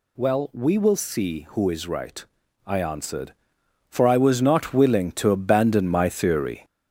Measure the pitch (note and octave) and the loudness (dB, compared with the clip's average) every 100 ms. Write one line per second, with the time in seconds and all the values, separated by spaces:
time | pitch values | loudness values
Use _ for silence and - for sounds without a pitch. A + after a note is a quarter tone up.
0 | _ - B2+ C3 C#3+ A#2+ C3 G#3 G#3 G3+ | _ -6 -2 -2 -6 -4 -2 2 2 0
1 | - - F#2 D#2+ D2+ - F#2+ D#2+ E2+ D#2 | -4 -4 -4 -6 -8 -2 -2 -4 -6 -8
2 | A#1+ - - _ _ _ - G2 E2 D2+ | -8 -16 -20 _ _ _ -6 -4 -4 -6
3 | - D#2 C2 _ _ _ _ _ _ - | -8 -10 -10 _ _ _ _ _ _ 0
4 | B2 B2 C3+ B2 C3 D#3 - B2+ C3+ G#2+ | 2 4 2 4 2 2 0 2 4 4
5 | F2+ - G#2+ G2 F#2+ G#2+ A2+ G#2+ F#2 F2 | -2 -2 0 0 2 2 4 2 0 0
6 | F2+ - F#2 D#2 C2 A1+ _ _ _ | 0 0 0 0 -2 -10 _ _ _